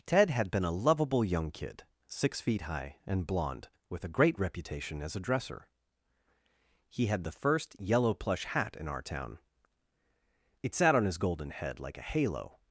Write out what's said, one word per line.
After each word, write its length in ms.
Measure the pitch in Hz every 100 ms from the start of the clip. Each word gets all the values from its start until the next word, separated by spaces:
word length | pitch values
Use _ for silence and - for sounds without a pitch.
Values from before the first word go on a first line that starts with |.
Ted 240 | - 180 202
had 200 | 120 101
been 160 | 101
a 60 | 90
lovable 520 | 87 127 156 147 131
young 280 | 104 85 80
kid, 320 | - 73 - - _
six 360 | _ - 143 -
feet 220 | - 107
high, 340 | 76 76 69 -
and 220 | - 95 82
blonde, 420 | 92 73 62 - _ _
with 160 | 87
a 100 | 87
great 240 | 82 160 98
reputation 640 | 92 - - 73 - 76
as 140 | 73 101
a 40 |
dresser. 480 | 92 131 - - - _ _ _ _ _ _ _ _ _ _ _ _
He 180 | - 113
had 180 | 104
the 80 | 82
first 440 | - 139 160 - -
yellow 360 | 92 117 120
plush 300 | 101 - 90
hat 320 | - 156 - -
in 120 | 78
our 140 | 67
town. 360 | - 71 60 53 _ _ _ _ _ _ _ _ _ _ _ _
It 120 | 120
sat 200 | - 165
on 100 | 139
his 140 | 101 85
golden 340 | 98 80 71
head 280 | - 73 65
like 180 | 67 67
a 100 | -
halo. 500 | 156 127 67 50 - _